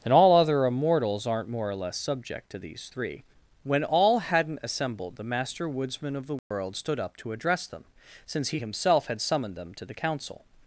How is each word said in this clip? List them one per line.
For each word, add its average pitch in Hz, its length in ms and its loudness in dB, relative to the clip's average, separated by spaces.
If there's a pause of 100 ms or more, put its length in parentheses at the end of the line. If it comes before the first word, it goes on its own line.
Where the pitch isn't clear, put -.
And 117 100 4
all 175 220 10
other 156 300 6
immortals 127 600 2
aren't 113 220 -2
more 113 200 -2
or 101 60 -2
less 90 220 -6
subject 123 540 -6
to 101 80 -8
these 85 320 -12
three. 104 320 -6 (400)
When 143 200 0
all 208 360 4
hadn't 160 440 0
assembled 117 540 -6
the 107 60 -8
Master 127 440 -4
Woodsman 135 480 -4
of 135 120 -8
the 147 80 -4
World 98 400 -6
stood 143 240 -4
up 92 180 -6
to 113 140 -8
address 165 340 -2
them, - 180 -14 (420)
since 143 240 -4
he 156 100 -4
himself 143 500 2
had 113 120 -4
summoned 113 360 -2
them 87 200 -10
to 98 100 -12
the 113 80 -12
council. - 520 -6 (220)